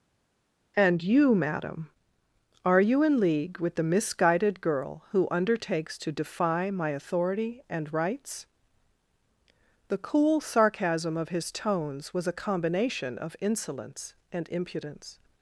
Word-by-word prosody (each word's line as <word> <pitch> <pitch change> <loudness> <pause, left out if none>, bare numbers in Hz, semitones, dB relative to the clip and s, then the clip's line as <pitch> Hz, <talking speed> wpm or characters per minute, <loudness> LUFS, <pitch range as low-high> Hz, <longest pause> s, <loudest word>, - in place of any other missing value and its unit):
"And 180 -4 +5
you, 250 +5 +6
madam, 160 -1 -3 0.8
are 185 +1 +7
you 255 +9 +4
in 295 -4 +4
league 170 -2 0
with 170 0 -2
the 165 - 0
misguided 185 +1 +3
girl 155 -1 -3
who 190 -5 +3
undertakes 185 -2 -1
to 160 - -5
defy 170 +4 -1
my 170 -6 -2
authority 190 - -3
and 155 -2 -6
rights?" 180 - -3 1.4
The 195 - -2
cool 300 +7 +3
sarcasm 180 - +2
of 165 -1 -3
his 170 -2 -4
tones 150 -9 -4
was 180 -1 -3
a 175 - 0
combination 175 - -2
of 160 +1 -9
insolence 210 +2 -5 0.2
and 170 -3 -6
impudence. 160 -4 -8
180 Hz, 125 wpm, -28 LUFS, 165-210 Hz, 1.4 s, are